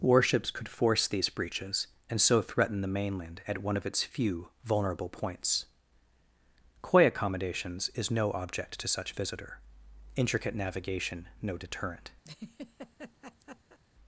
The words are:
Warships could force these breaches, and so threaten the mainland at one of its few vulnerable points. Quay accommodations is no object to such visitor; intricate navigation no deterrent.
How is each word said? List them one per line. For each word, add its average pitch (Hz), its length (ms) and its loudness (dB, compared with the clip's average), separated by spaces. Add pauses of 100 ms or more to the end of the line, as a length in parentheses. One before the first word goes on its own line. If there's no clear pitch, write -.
Warships 127 480 6
could - 180 -8
force 113 400 2
these 95 220 0
breaches, - 580 -4 (220)
and 113 100 -2
so 117 220 6
threaten 104 400 0
the 98 60 -2
mainland 95 600 -4
at 98 120 -2
one 98 180 0
of 98 80 -2
its - 180 -2
few 95 460 -2 (140)
vulnerable 98 460 0
points. - 560 -4 (1160)
Quay 180 220 8
accommodations 95 840 -2
is 110 200 -4
no 110 220 2
object 90 480 -6
to - 80 -6
such - 260 -4
visitor; - 480 -8 (540)
intricate 117 400 0
navigation 92 720 -4 (120)
no 98 140 -4
deterrent. - 560 -8 (2000)